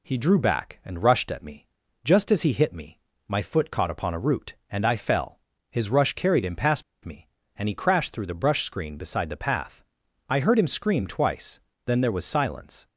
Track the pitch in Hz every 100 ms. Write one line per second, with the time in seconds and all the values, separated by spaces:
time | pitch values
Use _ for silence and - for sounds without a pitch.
0 | - 131 135 196 110 67 - - - 87
1 | 110 123 - - 78 73 _ _ _ _
2 | - 196 - 214 160 110 151 85 73 -
3 | _ _ - 101 - 160 151 - 87 80
4 | 92 82 123 135 - - _ 101 110 117
5 | - 101 64 _ _ _ _ 120 104 135
6 | 135 - 185 160 92 87 139 156 - _
7 | 90 - _ _ _ - 107 95 - 185
8 | - - 92 85 135 151 - 98 78 73
9 | - 104 82 78 - 113 - - _ _
10 | _ _ _ 139 147 233 175 - 214 170
11 | 92 - 127 - - - _ _ - 123
12 | 123 95 - 151 127 67 - - -